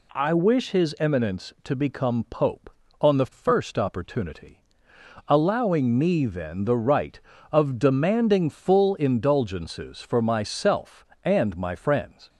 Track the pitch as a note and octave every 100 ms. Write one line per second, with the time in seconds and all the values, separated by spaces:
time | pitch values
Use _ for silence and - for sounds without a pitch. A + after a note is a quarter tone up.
0 | _ C3+ D3 E3+ F#3+ B3+ - F3+ E3 D#3+
1 | D#3 C#3 A2 F#2 - - - C3 C#3+ -
2 | C3 A#2+ A2+ - C3+ - - _ _ _
3 | D3 C#3 B2+ - - A#3+ - - G2 F#2+
4 | E2+ - E2+ D2+ C#2+ - _ _ _ -
5 | - - - D3 E3 A3+ A3+ E3 B2+ A#2
6 | E3 E3+ B2+ F2+ D#2 F2+ G2+ B2 A2+ C#3
7 | D2 - - - - D#3 D3 A#2+ C3+ C3+
8 | D#3+ A3+ A#3 G3 D#3+ - - G3 G3 F#3+
9 | C#3 A#2+ C#3 C#3+ A2 F#2 E2 - C2+ -
10 | - A#2+ A2+ A2+ G#2 - G3+ D#3+ - -
11 | _ _ E3+ G3 A2+ F2+ F2+ F2 - C#3
12 | E2 _ -